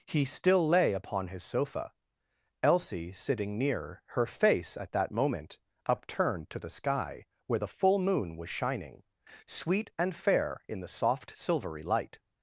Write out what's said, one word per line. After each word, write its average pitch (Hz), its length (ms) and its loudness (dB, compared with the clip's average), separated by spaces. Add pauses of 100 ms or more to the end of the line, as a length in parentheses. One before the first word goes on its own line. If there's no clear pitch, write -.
He 147 180 2
still 180 420 4
lay 156 260 4
upon 95 340 -4
his 90 160 -8
sofa; - 480 -2 (720)
Elsie 107 500 2
sitting 104 460 -2
near, 90 420 -2 (160)
her 120 80 4
face 123 500 2
at - 180 -8
that 98 180 2
moment 107 480 -2 (260)
upturned 120 640 0
to - 100 -6
the 82 120 -6
sky, 101 540 -4 (200)
where 117 140 0
the 101 80 -2
full 190 320 2
moon 147 360 0
was 82 140 -8
shining, 98 540 -4 (420)
sweet 196 540 -2
and 175 160 0
fair 92 520 2
in 101 120 -6
the 90 80 -8
soft - 500 -2
silvery 92 480 -2
light. 92 380 -2 (220)